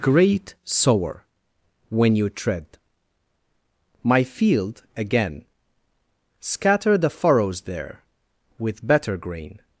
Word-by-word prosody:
Great 185 +8 +3
Sower - - +2 0.7
when 110 0 +4
you 105 -1 +1
tread 90 -5 -5 1.4
My 130 +2 +4
field 125 - 0 0.2
again, 105 -7 -1 1.0
Scatter 205 +1 +2
the 160 -5 +1
furrows 120 - +2
there - - -10 0.6
With 110 0 -6
better 145 -9 +2
grain. 85 -3 -11
115 Hz, 90 wpm, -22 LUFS, 100-160 Hz, 1.4 s, when